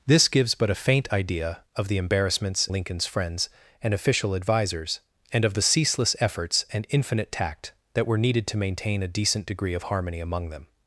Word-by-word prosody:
This 155 Hz, +3 st, +9 dB
gives 130 Hz, -5 st, +3 dB
but 115 Hz, -3 st, +1 dB
a -, -, 0 dB
faint 130 Hz, +4 st, +2 dB
idea 85 Hz, -5 st, -2 dB, 0.2 s
of 105 Hz, -1 st, -3 dB
the 105 Hz, -, 0 dB
embarrassments 95 Hz, 0 st, +1 dB
Lincoln's 90 Hz, -2 st, -3 dB
friends 85 Hz, -3 st, -2 dB, 0.3 s
and 115 Hz, -, -1 dB
official 105 Hz, -2 st, +1 dB
advisers, 90 Hz, -4 st, -1 dB, 0.3 s
and 115 Hz, -, +2 dB
of 110 Hz, -3 st, +2 dB
the 105 Hz, -, 0 dB
ceaseless 135 Hz, -2 st, +5 dB
efforts 85 Hz, -8 st, +1 dB
and 105 Hz, 0 st, -4 dB
infinite 125 Hz, -6 st, 0 dB
tact 80 Hz, -5 st, -5 dB, 0.2 s
that 115 Hz, 0 st, +1 dB
were 115 Hz, -1 st, +1 dB
needed 115 Hz, -1 st, +1 dB
to 105 Hz, -, -3 dB
maintain 100 Hz, 0 st, -2 dB
a -, -, -3 dB
decent 105 Hz, +3 st, +1 dB
degree 95 Hz, -3 st, -4 dB
of 90 Hz, -, -5 dB
harmony 90 Hz, -4 st, -4 dB
among 85 Hz, 0 st, -6 dB
them. 75 Hz, -3 st, -15 dB
100 Hz, 190 wpm, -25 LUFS, 90-110 Hz, 0.3 s, This